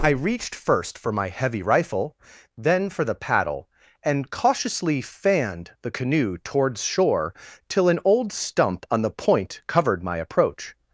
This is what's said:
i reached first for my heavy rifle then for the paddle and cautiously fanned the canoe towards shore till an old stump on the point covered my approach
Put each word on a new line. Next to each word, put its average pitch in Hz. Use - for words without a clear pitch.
i 156
reached 160
first -
for 117
my 101
heavy 113
rifle 113
then 185
for 165
the 110
paddle 82
and 143
cautiously 180
fanned 110
the 117
canoe 123
towards 135
shore 98
till 180
an 170
old 214
stump -
on 113
the 107
point -
covered 117
my 87
approach -